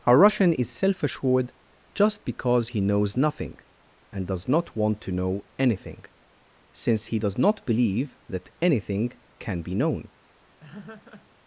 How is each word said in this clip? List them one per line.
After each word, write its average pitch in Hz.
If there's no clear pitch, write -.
A 123
Russian 185
is 127
self -
assured 127
just 208
because 120
he 104
knows 101
nothing 139
and 98
does 92
not 151
want 107
to 98
know 92
anything, 104
since -
he 113
does 101
not 190
believe 117
that -
anything 120
can 90
be 87
known. 117